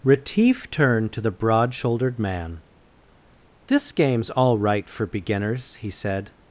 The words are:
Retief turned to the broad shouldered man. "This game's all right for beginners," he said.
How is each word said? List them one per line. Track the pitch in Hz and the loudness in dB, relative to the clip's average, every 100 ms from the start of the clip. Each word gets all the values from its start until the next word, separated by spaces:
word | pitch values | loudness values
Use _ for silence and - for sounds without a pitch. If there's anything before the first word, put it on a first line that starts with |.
Retief | 131 135 - - 240 247 - | 4 2 2 2 2 2 -4
turned | - 139 113 110 | 0 2 2 0
to | - | -2
the | 107 | -4
broad | 95 110 113 123 | -2 0 2 2
shouldered | 123 123 117 131 117 | -2 -2 0 -2 -2
man. | 101 92 82 82 _ _ _ _ _ _ _ _ _ _ - | -4 -4 -8 -12 _ _ _ _ _ _ _ _ _ _ 0
"This | 285 - | 0 0
game's | - 143 120 113 | 2 2 2 -2
all | - 127 113 | 2 2 4
right | 104 104 - | 2 0 -4
for | - | -6
beginners," | 107 104 92 101 104 123 - | -4 -4 -2 -2 -2 -4 -6
he | - 104 | -8 -8
said. | - 104 98 101 _ _ | -6 -4 -4 -6 _ _